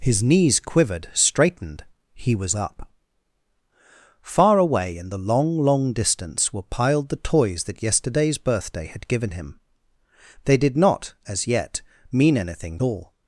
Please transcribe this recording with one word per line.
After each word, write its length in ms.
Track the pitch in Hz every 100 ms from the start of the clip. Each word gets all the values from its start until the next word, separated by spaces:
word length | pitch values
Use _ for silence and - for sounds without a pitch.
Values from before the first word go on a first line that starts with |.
His 220 | 131 104
knees 360 | 120 180 170 -
quivered, 500 | - 165 139 87 -
straightened; 720 | - - - 170 175 82 73 - _ _
he 180 | - 127
was 220 | 110 95
up. 340 | 107 95 - - _ _ _ _ _ _ _ _ _ _ - _ _
Far 340 | - - 196 202
away 400 | 175 117 92 85
in 120 | 92
the 100 | 98
long, 400 | 95 120 156 165
long 340 | 139 139 135
distance 580 | 117 104 - 87 67 -
were 120 | 104
piled 460 | - - 123 147 139
the 180 | 151 -
toys 380 | 160 110 87
that 180 | - -
yesterday's 560 | 110 - 131 135 156 147
birthday 480 | - 110 - - 80
had 200 | - -
given 240 | 123 113
him. 280 | 87 73 - _ _ _ _ _ _ - -
They 120 | - 135
did 180 | 139
not, 380 | 131 190 - - _ -
as 180 | 101
yet, 360 | - 117 73 - - _ -
mean 240 | 127 151 135
anything 420 | 87 82 85 82
all. 320 | 127 98 82 _